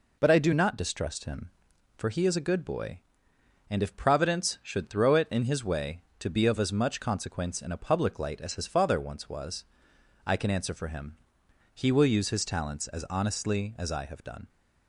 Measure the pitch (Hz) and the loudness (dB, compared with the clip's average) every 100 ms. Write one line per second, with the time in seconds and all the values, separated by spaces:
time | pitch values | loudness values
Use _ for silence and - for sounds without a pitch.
0 | _ _ 147 160 151 156 190 - 87 - | _ _ 6 6 6 4 2 0 -6 -4
1 | 73 - - 69 87 _ _ _ _ _ | -6 -6 -8 -8 -10 _ _ _ _ _
2 | 113 156 185 170 143 180 - 62 - - | -4 0 0 0 -2 -2 -2 -6 -6 -10
3 | _ _ _ _ _ _ _ 101 98 - | _ _ _ _ _ _ _ -2 -2 0
4 | 135 143 170 170 - - - 98 80 104 | 2 4 4 0 -4 -6 -6 -6 -2 2
5 | 123 156 160 117 123 143 110 80 71 87 | 6 6 4 0 0 -2 0 -2 -2 -8
6 | _ _ 101 82 113 107 95 101 131 - | _ _ -4 2 4 4 0 2 0 -2
7 | - 98 - - 87 - - 85 - 170 | -4 -4 -4 -4 -4 -4 -6 -8 0 2
8 | 123 - 73 76 82 - - 170 190 87 | 2 -2 -6 -6 -8 -8 -2 2 2 2
9 | 71 73 - 71 73 - _ _ _ _ | -2 -10 -10 -8 -8 -10 _ _ _ _
10 | _ _ - 95 104 95 - 85 80 76 | _ _ -2 0 2 0 -2 -6 -6 -6
11 | 71 - _ _ _ _ _ - 131 131 | -10 -16 _ _ _ _ _ -2 2 6
12 | 143 107 98 110 - 87 76 73 - 82 | 6 4 2 -2 -2 -4 -4 -6 -8 -8
13 | - 92 104 - 107 101 104 113 90 76 | -4 -2 0 -2 -2 -2 -2 -6 -4 -4
14 | 69 73 - - 80 _ _ _ | -6 -12 -12 -14 -16 _ _ _